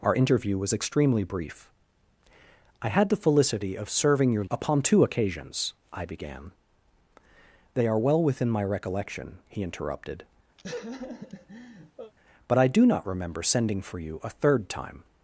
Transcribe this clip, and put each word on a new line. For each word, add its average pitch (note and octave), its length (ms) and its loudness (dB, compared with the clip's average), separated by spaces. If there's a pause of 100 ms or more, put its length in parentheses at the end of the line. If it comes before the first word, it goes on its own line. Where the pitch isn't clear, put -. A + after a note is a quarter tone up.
Our G2+ 140 2
interview G#2+ 440 2
was F#2+ 160 -2
extremely A#2+ 500 2
brief. F2+ 460 -8 (1120)
'I A2+ 80 -2
had G3 200 2
the G3 80 2
felicity A#2 600 2
of G#2 120 -8
serving C#3 420 2
your G#2 180 0
upon C#3+ 320 0
two F#3+ 220 6
occasions,' F2 720 -2 (180)
I F2 140 -8
began. D2+ 460 -12 (1200)
'They A#2 140 2
are A2 100 2
well C#3+ 240 2
within C3 280 0
my G#2+ 140 0
recollection,' G2 840 -6
he - 140 -8
interrupted, D2 640 -8 (2250)
'but B2 120 2
I C3 80 6
do G#3+ 180 6
not E3 220 2
remember F2 360 -6
sending A2 380 0
for - 180 -12
you D#2+ 240 -8
a A2+ 60 -10
third C3 400 0
time.' - 360 -10 (200)